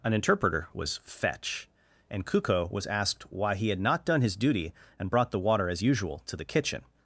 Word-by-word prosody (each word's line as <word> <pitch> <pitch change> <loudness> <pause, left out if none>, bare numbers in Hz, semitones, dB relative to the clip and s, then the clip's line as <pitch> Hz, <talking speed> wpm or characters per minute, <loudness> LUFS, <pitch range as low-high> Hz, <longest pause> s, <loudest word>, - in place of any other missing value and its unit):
An 115 - +1
interpreter 105 -1 +3
was - - -3
fetch, - - -3 0.4
and 95 -3 -6
Kuko 90 - +2
was 100 -1 -4
asked 105 -2 0
why 100 +2 0
he 110 +3 -1
had 100 -3 0
not 165 - +2
done 165 -4 +4
his 110 -6 +2
duty 100 - +1 0.3
and 95 +1 -4
brought 120 +2 +3
the 105 - -1
water 100 -2 +3
as 90 +1 -3
usual 115 - +1
to - - -6
the - - -9
kitchen - - 0
105 Hz, 205 wpm, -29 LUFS, 95-120 Hz, 0.4 s, done